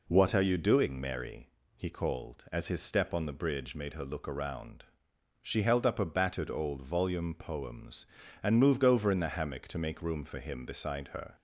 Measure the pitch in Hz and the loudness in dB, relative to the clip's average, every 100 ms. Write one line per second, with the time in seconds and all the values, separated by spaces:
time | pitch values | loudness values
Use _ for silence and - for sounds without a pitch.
0 | - 87 92 104 95 90 92 135 101 67 | 6 6 8 6 4 2 4 4 4 -2
1 | 67 64 58 55 - _ _ _ 85 - | -4 -4 -6 -12 -18 _ _ _ -8 -2
2 | 82 64 58 - - 85 - 87 - 101 | -2 -2 -6 -16 -6 -4 -2 0 0 0
3 | 92 85 78 71 82 71 64 76 73 76 | 0 -2 -4 -2 -2 -2 -6 -8 -8 -6
4 | 69 73 - 69 71 64 57 57 - _ | -6 -6 -6 -4 -4 -6 -12 -18 -20 _
5 | _ _ _ _ - 113 104 123 117 113 | _ _ _ _ -4 0 2 4 2 0
6 | 92 92 92 - 76 62 76 69 67 85 | -2 0 0 -2 -4 -2 -2 -4 -2 0
7 | 92 87 85 80 - 76 65 58 57 - | 2 0 -4 -6 -6 -6 -6 -10 -8 -10
8 | - - - - 104 113 139 127 127 123 | -10 -16 -20 -6 2 6 6 6 4 4
9 | 104 95 82 87 78 65 - 82 80 78 | 4 2 0 -2 -4 -4 -8 -4 -4 -2
10 | 82 78 71 67 73 65 62 - 82 71 | -4 -4 -6 -8 -6 -8 -6 -4 -4 -4
11 | 69 - - - | -6 -10 -10 -16